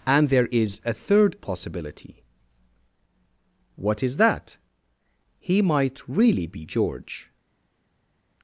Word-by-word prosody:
And 140 +2 +4
there 125 -3 +3
is 110 -5 0
a 115 - -2
third 205 - +2
possibility." 85 -5 -7 1.5
"What 105 +2 -3
is 130 +2 -2
that?" 225 +1 +1 0.8
"He 190 +2 +1
might 140 -7 0
really 220 - +2
be 80 -1 -12
George." - - -5
130 Hz, 100 wpm, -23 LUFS, -, 1.5 s, And